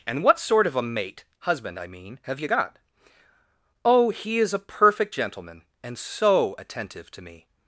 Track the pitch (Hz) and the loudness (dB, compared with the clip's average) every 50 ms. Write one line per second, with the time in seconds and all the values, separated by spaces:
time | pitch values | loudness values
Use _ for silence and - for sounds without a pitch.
0 | _ - 120 139 175 269 330 - - - 226 220 208 175 131 131 120 117 117 110 | _ -6 -6 0 2 2 2 2 2 2 4 4 4 4 0 -2 -2 -2 -4 -4
1 | 98 95 - - _ _ _ _ - 180 170 135 110 95 87 92 87 90 92 90 | -6 -6 -10 -18 _ _ _ _ -2 -2 -2 -2 -4 -10 -10 -8 -12 -12 -12 -14
2 | 90 98 120 139 _ 131 135 135 151 143 226 247 - - _ _ _ _ _ _ | -14 -16 -16 -14 _ -8 -8 -6 -4 -2 -2 -2 -2 -4 _ _ _ _ _ _
3 | _ _ _ _ _ _ _ _ _ _ _ _ _ _ _ _ _ 233 247 247 | _ _ _ _ _ _ _ _ _ _ _ _ _ _ _ _ _ 4 6 6
4 | 240 233 196 - - 214 226 226 226 185 196 190 _ - - - 208 208 208 - | 4 2 0 -6 -8 -4 0 0 0 0 0 -6 _ -10 2 6 6 6 6 4
5 | 175 - - - 117 101 - 98 87 85 82 82 _ _ _ _ - 123 123 - | -4 -4 -2 -4 -4 -4 -4 -10 -14 -14 -16 -18 _ _ _ _ -12 -12 -12 -10
6 | - - - - 220 208 196 170 127 98 95 - 95 - - 123 107 95 - 90 | -12 -12 -4 2 4 4 6 6 4 2 -2 -8 -14 -10 -8 -8 -8 -8 -10 -16
7 | 85 - - - 90 85 85 82 _ _ _ _ _ | -16 -16 -16 -16 -16 -16 -18 -20 _ _ _ _ _